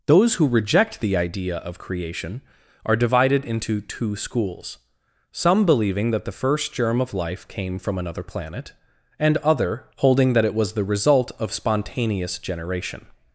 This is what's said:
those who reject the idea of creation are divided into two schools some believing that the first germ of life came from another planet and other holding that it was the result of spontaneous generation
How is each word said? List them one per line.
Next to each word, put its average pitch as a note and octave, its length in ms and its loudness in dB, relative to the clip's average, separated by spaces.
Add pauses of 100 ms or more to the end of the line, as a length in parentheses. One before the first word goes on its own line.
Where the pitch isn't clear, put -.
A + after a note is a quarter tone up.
those G#3 300 6
who D#3 140 4
reject A#2+ 540 2
the G2 160 0
idea F2+ 400 -2
of F2 220 -10
creation F2 600 -6 (440)
are A2 100 2
divided B2+ 500 2
into A2 360 -2
two G#2 340 -4
schools F#2+ 640 -6 (520)
some G3 340 2
believing A2 460 2
that G#2+ 140 -2
the G#2+ 60 -4
first C#3 440 -2
germ A#2 280 0
of B2 120 -4
life F2 340 -4
came F#2 320 -6
from F#2+ 180 -4
another F2+ 260 -6
planet E2 500 -10 (440)
and D3+ 200 2
other A#2+ 480 0 (120)
holding C3 360 4
that A2 120 4
it G2+ 80 0
was G#2+ 200 0
the G#2 100 -2
result A#2+ 560 2
of G#2+ 120 -4
spontaneous G#2+ 840 -2
generation F2 680 -6 (300)